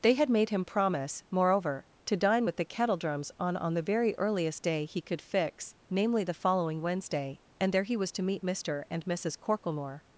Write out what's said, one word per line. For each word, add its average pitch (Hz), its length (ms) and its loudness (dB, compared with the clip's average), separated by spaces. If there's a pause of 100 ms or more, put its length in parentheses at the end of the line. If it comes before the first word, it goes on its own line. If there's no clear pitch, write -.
They 247 140 6
had 269 160 2
made 220 180 4
him 190 160 0
promise, 180 640 0
moreover, 185 580 2 (200)
to 208 100 0
dine 214 300 4
with 180 100 0
the 170 100 -2
Kettledrums 165 720 -2
on 180 200 -2
on 165 160 -2
the 170 100 0
very 214 340 0
earliest 180 460 0
day 156 220 0
he 165 160 -4
could - 200 -4
fix, - 540 -4 (140)
namely 214 340 0
the 175 100 -2
following 170 480 0
Wednesday, 160 600 -4 (180)
and 190 140 2
there 190 100 2
he 226 140 -2
was 190 160 -2
to 185 100 -4
meet 190 200 -2
Mister 175 460 -4
and 165 160 -6
Missus 175 300 -4
Corklemore. 147 680 -4 (160)